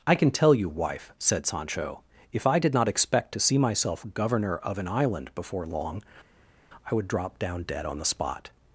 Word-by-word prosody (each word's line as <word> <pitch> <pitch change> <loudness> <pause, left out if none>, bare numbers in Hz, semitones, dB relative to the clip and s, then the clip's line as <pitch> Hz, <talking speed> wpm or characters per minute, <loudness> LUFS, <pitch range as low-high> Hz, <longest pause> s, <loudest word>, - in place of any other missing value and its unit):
"I 170 - +8
can 165 -5 +4
tell 150 +3 +7
you, 100 -7 -1
wife," 80 0 -5
said - - +3
Sancho, - - -4 0.3
"if - - 0
I - - +5
did 160 -4 +2
not 115 -4 +4
expect 105 - +2
to - - -5
see 135 - +5
myself 115 -6 +1
governor 105 -4 0
of 100 - -6
an 95 -3 -5
island 110 - -1
before 90 -4 -7
long, 80 +5 -6 0.9
I - - 0
would 110 -3 -1
drop 95 +1 -4
down 90 -1 -5
dead 75 -3 -6
on 75 -1 -6
the 80 - -9
spot." - - -2
100 Hz, 200 wpm, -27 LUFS, 85-130 Hz, 0.9 s, I